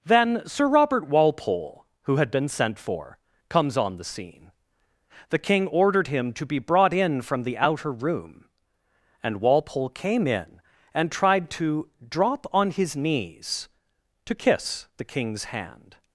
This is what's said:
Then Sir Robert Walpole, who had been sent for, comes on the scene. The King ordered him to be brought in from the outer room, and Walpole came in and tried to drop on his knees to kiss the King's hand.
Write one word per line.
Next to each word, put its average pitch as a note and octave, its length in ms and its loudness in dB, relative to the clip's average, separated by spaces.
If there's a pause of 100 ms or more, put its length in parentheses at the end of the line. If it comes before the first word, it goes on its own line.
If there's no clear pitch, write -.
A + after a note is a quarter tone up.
Then A#3 400 4
Sir C#4+ 220 0
Robert C#4 400 2
Walpole, C#3 760 0 (180)
who C#3 140 0
had C#3+ 140 0
been C#3 160 0
sent A2+ 320 -2
for, D#2 400 -8 (300)
comes D3 280 2
on G2 200 -2
the F2 60 -12
scene. E2+ 480 -14 (800)
The D#3 100 0
King F#3+ 280 2
ordered F#3 400 2
him B2+ 260 -2
to D#3 120 -8
be D3 140 -4
brought F3+ 340 4
in F3 280 0
from B2 220 -2
the A#2+ 140 -4
outer D3 340 0
room, A#2+ 540 -6 (760)
and G#2+ 200 -4
Walpole C3 480 2
came G3+ 380 -2
in G2+ 340 -4 (320)
and D#3+ 180 -2
tried F#3+ 400 2
to D#3 380 -2 (180)
drop G3+ 440 -2
on G3 200 2
his E3+ 240 -2
knees C3+ 760 -4 (560)
to A#3 100 -4
kiss - 520 -2 (100)
the B2+ 80 -10
King's A2 400 -6
hand. F#2+ 520 -12 (180)